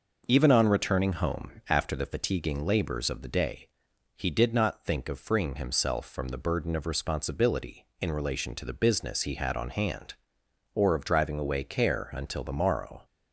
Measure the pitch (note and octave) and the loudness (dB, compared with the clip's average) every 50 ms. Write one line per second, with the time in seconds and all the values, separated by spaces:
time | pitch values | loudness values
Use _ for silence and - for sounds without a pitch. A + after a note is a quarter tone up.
0 | _ _ _ _ _ - B2 C3+ D3 D3 C3 A#2 A2 G#2+ G2+ G2 - - G2 F#2 | _ _ _ _ _ 4 4 6 8 8 8 8 8 6 4 4 4 2 2 2
1 | G2 G2 F2 F2 F#2 D2 C2+ - - - - - _ - D#2+ D2 - - D#2 C2 | 4 2 2 0 0 0 0 -4 -8 -12 -14 -18 _ 2 2 2 2 0 -4 -4
2 | C2+ - - D2+ - - G2 F2 - D#2+ C#2+ C#2+ D2 F2+ G#2+ A2 F2 - A#1+ A#1+ | -4 -4 -4 -6 -4 -2 -2 -2 -2 -2 -4 -2 0 0 0 0 0 -2 -4 -4
3 | - - C2 A1 A#1+ B1 - F2+ E2 B1 - - - _ _ _ _ _ _ _ | -4 -4 -6 -6 -8 -4 -2 -2 -2 -2 -4 -12 -18 _ _ _ _ _ _ _
4 | _ _ _ - - F#2 D2+ - A#2 A#2+ A2+ A#2+ A2 G#2 - _ _ - E2 C#2 | _ _ _ -4 -4 -2 4 4 2 4 4 2 2 2 0 _ _ -2 -2 -2
5 | - - C#2 - - - A2 G#2+ F2+ C#2+ C2 C2+ C2+ B1 - - - C2+ B1 A1+ | -2 -4 -8 -8 -2 0 0 0 0 -2 -4 -6 -6 -4 -2 -2 0 0 -2 -4
6 | - - - - C2 C2 B1+ B1+ - E2+ E2+ E2+ D2+ E2+ E2 D#2+ C#2+ E2 D#2 - | -6 -8 -8 -6 -6 -6 -6 -4 -2 0 0 0 0 -2 -2 -2 -2 -2 -4 -4
7 | - - D#2 D2+ - - C#2+ D#2+ A#2 B2 E2 C2 - B1 - - _ _ _ _ | -2 -2 -4 -2 -4 -6 0 2 2 2 2 -2 -6 -8 -14 -16 _ _ _ _
8 | - F2 D#2 D2+ C#2+ C#2+ C2+ - - - A#1 - - - C2 - A2+ A#2+ G#2+ - | -4 -2 -2 -2 -2 -2 -4 -4 -6 -8 -8 -8 -8 -10 -4 2 2 2 2 2
9 | - C2+ - - - D2 C#2 - C#2 C2 - A#1 A#1 B1 - G#2+ G#2+ F#2 - - | -4 -6 -6 -4 -4 -4 -4 -4 -4 -4 -2 -4 -6 -6 -4 -2 -2 -2 -4 -6
10 | - - - _ _ _ _ _ _ _ _ _ _ _ _ A2 G2+ F#2+ E2+ D2 | -10 -16 -20 _ _ _ _ _ _ _ _ _ _ _ _ 2 4 4 4 2
11 | C2+ - F2 D#2 D#2 D2 D2+ D2 D2 C#2+ C#2+ C#2 C2+ _ - - A#2+ F#2+ C2 G#1 | 2 2 2 2 2 2 -2 -4 -2 -2 -2 -2 -4 _ -2 0 2 2 0 -2
12 | G1+ - - C2 C#2 - - D2 B1+ - C#2 C#2+ F2+ F#2+ D#2+ A1 G1+ - - - | -4 -8 -8 -8 -8 -6 -6 -6 -6 -4 -2 0 2 2 2 0 -4 -10 -14 -18
13 | - _ _ _ _ _ | -20 _ _ _ _ _